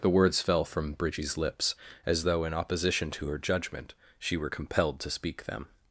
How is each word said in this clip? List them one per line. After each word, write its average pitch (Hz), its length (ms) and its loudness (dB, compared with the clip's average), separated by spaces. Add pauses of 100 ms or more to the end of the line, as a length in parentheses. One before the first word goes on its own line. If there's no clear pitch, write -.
The 101 80 4
words 92 320 6
fell 82 240 2
from 76 280 -4
Bridgie's 78 440 -4
lips - 380 -2 (300)
as 85 200 0
though 85 220 2
in 80 80 -4
opposition 82 580 0
to - 160 -6
her 73 100 -2
judgment 87 560 -2 (240)
she - 200 -2
were 76 120 -2
compelled 76 540 0
to - 100 -8
speak - 340 -6
them. - 220 -8 (240)